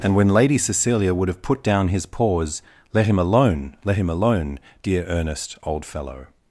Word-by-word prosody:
And 100 0 +2
when 100 0 +5
Lady 130 +8 +5
Cecilia 110 -7 +2
would 95 +1 -1
have 90 0 -5
put 135 0 -2
down 100 -3 +2
his 90 -4 -3
paws 85 -10 -2 0.3
"Let 110 0 +3
him 105 -3 +2
alone, 90 - +2
let 100 0 0
him 95 -4 0
alone, 85 -6 -1 0.2
dear, 90 -3 -2
earnest, 85 -3 -5
old 75 -1 -5
fellow." 65 0 -11
95 Hz, 185 wpm, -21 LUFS, 85-110 Hz, 0.3 s, when